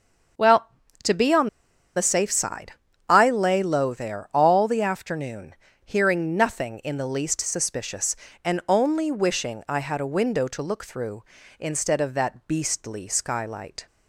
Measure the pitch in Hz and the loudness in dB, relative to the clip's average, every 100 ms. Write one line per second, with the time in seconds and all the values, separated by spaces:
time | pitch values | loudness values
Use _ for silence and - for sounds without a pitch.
0 | _ _ _ - 220 226 - _ _ _ | _ _ _ 2 6 6 4 _ _ _
1 | - 180 254 320 247 _ _ _ _ 180 | -2 2 4 4 2 _ _ _ _ -4
2 | - 185 202 - - - - - _ _ | 0 0 0 -2 -4 -8 -16 -20 _ _
3 | - 180 240 233 185 190 185 147 135 120 | 4 6 6 4 2 2 2 0 0 -2
4 | 113 101 - 139 156 185 214 226 202 190 | -6 -8 -2 4 6 6 4 0 -2 -4
5 | - 160 135 110 92 - _ _ - 208 | -6 -6 -6 -8 -14 -20 _ _ -4 2
6 | 196 175 160 175 226 - 120 113 147 143 | 2 2 0 0 0 0 -10 -8 -8 -6
7 | 131 135 151 - - 135 - 123 - 95 | -4 -4 -4 -4 -4 -4 -4 -6 -8 -6
8 | - - - - 175 175 - 202 269 311 | -6 -8 -14 -8 -4 -4 2 2 2 0
9 | 311 233 185 - 123 110 - 143 143 147 | -2 0 0 0 -6 -8 -4 -4 -4 -6
10 | 139 160 247 185 131 - 151 214 - 135 | -2 -2 0 0 -2 -4 -6 -8 -8 -8
11 | 113 104 _ - - - 156 151 - 151 | -8 -8 _ -20 -20 -10 -6 -4 -2 0
12 | 143 131 127 120 - 160 147 - 110 107 | 0 -2 -2 -4 -6 -4 -4 -6 -8 -12
13 | 92 - - 120 110 104 98 - - _ | -6 -6 -4 -6 -6 -10 -12 -16 -20 _